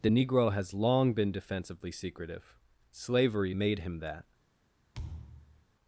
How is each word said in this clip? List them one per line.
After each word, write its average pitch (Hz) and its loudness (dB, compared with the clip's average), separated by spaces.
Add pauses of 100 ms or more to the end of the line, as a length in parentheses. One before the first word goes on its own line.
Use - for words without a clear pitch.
The 110 4
Negro 123 4
has 98 -4
long 123 2
been 104 0
defensively 92 -8
secretive. 85 -10 (340)
Slavery 107 2
made 101 2
him 85 -6
that. 78 -10 (1600)